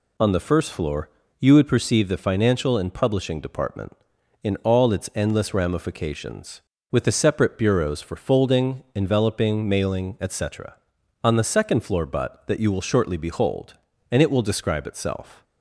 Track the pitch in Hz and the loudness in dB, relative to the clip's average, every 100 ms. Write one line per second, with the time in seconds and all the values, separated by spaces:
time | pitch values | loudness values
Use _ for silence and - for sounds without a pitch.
0 | _ _ 107 90 - 151 - - 78 73 | _ _ 2 2 2 0 0 -6 -4 -4
1 | - _ _ _ 131 147 143 123 - 113 | -8 _ _ _ 6 8 6 0 2 0
2 | 95 92 101 95 117 127 135 117 92 - | 2 -2 0 2 2 2 0 -2 -2 -2
3 | 123 101 - 80 67 - 65 - 52 _ | -2 0 -4 -8 -8 -6 -6 -6 -14 _
4 | _ _ _ _ 110 98 113 120 127 92 | _ _ _ _ -6 -2 2 4 4 0
5 | - 110 104 107 104 101 90 87 - - | -4 -2 0 0 0 -2 0 -2 -6 -8
6 | 80 71 57 50 - - _ _ _ 123 | -8 -8 -10 -12 -16 -20 _ _ _ 0
7 | - - 156 - 135 - 107 95 76 73 | 0 2 0 2 -2 2 2 2 0 -4
8 | - - - 131 131 127 131 131 _ 101 | -10 -12 0 2 4 2 0 -6 _ -6
9 | 95 104 110 107 110 107 107 98 95 95 | 0 2 2 0 -2 0 0 0 0 -2
10 | 92 117 92 - 76 - - - _ _ | -6 -8 -8 -6 -8 -8 -18 -20 _ _
11 | _ _ 117 113 110 220 214 143 - 90 | _ _ 0 2 2 0 0 -2 0 -4
12 | 73 69 64 - - 104 107 95 - 131 | -2 -4 -6 -8 -6 -2 0 -2 0 0
13 | - 87 82 - 101 50 - - _ _ | 0 -4 -6 -2 -2 -4 -12 -20 _ _
14 | _ 120 156 131 104 - - 76 65 - | _ 2 4 2 0 -4 -4 -4 -6 -8
15 | 78 - - - _ _ | -8 -8 -14 -20 _ _